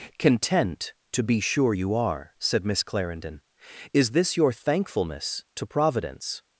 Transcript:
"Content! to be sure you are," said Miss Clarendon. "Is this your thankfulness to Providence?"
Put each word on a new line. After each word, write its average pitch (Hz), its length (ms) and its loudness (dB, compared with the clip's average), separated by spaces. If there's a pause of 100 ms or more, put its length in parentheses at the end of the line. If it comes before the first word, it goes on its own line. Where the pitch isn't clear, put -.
(180)
"Content! 127 720 2 (180)
to 127 120 0
be 113 180 2
sure 123 340 2
you 95 240 0
are," 90 440 -2
said 101 260 -2
Miss 104 180 0
Clarendon. 82 580 -6 (520)
"Is 131 180 4
this 170 260 0
your 147 160 4
thankfulness 104 920 -2 (100)
to - 100 -6
Providence?" 117 800 -2 (180)